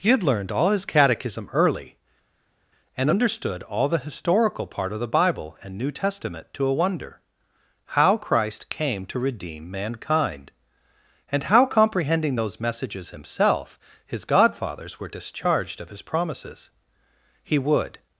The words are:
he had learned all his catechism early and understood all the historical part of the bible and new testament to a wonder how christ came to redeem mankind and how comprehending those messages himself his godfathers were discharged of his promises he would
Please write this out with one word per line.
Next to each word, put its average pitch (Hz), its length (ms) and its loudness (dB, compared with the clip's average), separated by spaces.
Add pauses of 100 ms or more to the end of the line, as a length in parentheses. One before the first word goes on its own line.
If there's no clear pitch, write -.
he 202 80 2
had 233 140 4
learned 104 280 2
all 127 200 4
his 202 160 0
catechism 123 640 2
early 110 440 0 (960)
and 131 140 2
understood 156 540 0
all 110 260 0
the 147 160 -2
historical 175 640 0
part 95 260 -4
of 107 60 -4
the 117 80 -2
bible 120 560 0
and 98 160 -8
new 131 100 -2
testament 117 640 -4
to 135 140 0
a 135 60 0
wonder 156 480 -2 (760)
how 156 200 6
christ - 520 -2
came 110 380 -4
to 127 180 -4
redeem 87 460 -6
mankind 101 800 -2 (800)
and 139 140 -2
how 233 200 6
comprehending 160 720 2
those 113 240 -2
messages 113 520 -6
himself 87 680 -2 (260)
his 107 200 -8
godfathers 135 760 0
were 98 80 -6
discharged 104 720 -4
of 85 100 -10
his 101 140 -12
promises - 680 -6 (760)
he 151 120 2
would 131 440 2 (200)